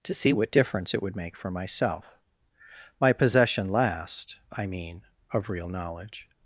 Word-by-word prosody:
"To - - -4
see - - +6
what - - -1
difference 90 - +2
it - - -2
would 100 -1 -7
make 85 -3 -10
for 95 - -9
myself. 90 +1 +1 0.8
My 130 -1 +5
possession 120 -6 +4
last, 100 -7 -1
I 105 - -7
mean, 90 -1 -11 0.3
of 110 -2 -4
real 85 -3 -7
knowledge." 90 +3 -11
95 Hz, 160 wpm, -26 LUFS, 85-110 Hz, 0.8 s, see